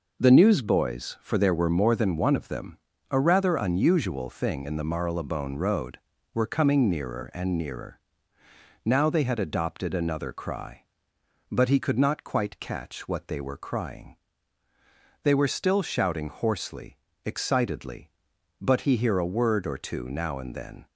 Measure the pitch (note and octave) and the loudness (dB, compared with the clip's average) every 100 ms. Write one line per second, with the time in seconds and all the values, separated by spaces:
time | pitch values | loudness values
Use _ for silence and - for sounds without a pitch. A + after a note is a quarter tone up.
0 | _ _ B2+ C3 A3 F3+ G#2+ F#2 C2 A#1+ | _ _ 8 10 10 6 2 0 0 -4
1 | - - - G#2 G2 E2 E2+ E2+ G#2+ A2+ | -10 -14 -4 2 2 4 2 4 2 2
2 | G2+ D#2+ A2+ D3 - B1+ G1+ - _ _ | 0 2 0 0 -4 -8 -8 -18 _ _
3 | _ C3+ D3 F#3+ F#3+ D#3+ F#2+ F2 C#3 F3+ | _ 0 2 2 2 0 0 2 4 4
4 | G#2 C2+ B1+ - A#2+ C#2+ C#2 D#2 D#2 E2 | 0 -4 -8 -4 -4 -4 -4 -4 -2 -2
5 | F2 E2+ D#2 D#2+ C#2 C#2+ F#2+ F#2 B1+ - | -2 -4 -4 -4 -4 -2 -2 -2 -4 -12
6 | _ _ _ A2+ A2 - C#3+ C#3+ A#2 E2 | _ _ _ -4 -2 0 2 4 2 0
7 | C2 A#1+ A#1 F2 F#2 F2 D2+ B1 G#1 - | -4 -8 -8 -4 -2 -2 -2 -6 -10 -16
8 | _ _ _ _ _ - - _ A2+ C3 | _ _ _ _ _ -20 -20 _ 0 2
9 | D3+ C3+ B2+ A2+ F2 F2+ E2 - F2+ F2 | 2 2 0 -2 -2 -2 -2 -4 -4 -2
10 | E2+ D#2 C#2 - - A#1+ G#1 A#1+ _ _ | -2 -2 -6 -8 -8 -8 -10 -16 _ _
11 | _ _ _ _ _ G#2+ B2+ C3+ - A#2 | _ _ _ _ _ 0 2 2 2 0
12 | C#3 D3+ - B2 G#2 - - D#2 B1 - | 0 -2 -4 -4 -4 -8 -10 -8 -10 -14
13 | - F2 - D2 C2+ C#2 - A2+ E2 A1 | -6 -6 -4 -6 -6 -10 -6 -6 -6 -10
14 | A#1 - _ _ _ _ _ _ _ _ | -16 -20 _ _ _ _ _ _ _ _
15 | _ _ D3 C#3 C#3 - F#3 G3 - - | _ _ 2 4 2 0 0 0 0 0
16 | F#2+ D#2 D2+ - A2+ G#2 - C2+ A1+ _ | 0 0 -6 -2 -2 -2 -6 -10 -14 _
17 | _ _ G#2+ - - C3 A#2 C#2+ C2 A#1 | _ _ -8 -6 -2 0 0 -4 -8 -12
18 | - _ _ _ _ _ G2 B2+ C#3+ A#2+ | -16 _ _ _ _ _ 0 2 2 2
19 | A#2 F#2 F2 G2+ A#2+ G#2+ E2+ C2+ - D#2 | 2 2 0 0 0 0 -2 -6 -6 -6
20 | B1 C#2 E2 C2+ C2 A#1+ A1 G#1+ - | -4 -4 -4 -4 -6 -8 -10 -14 -18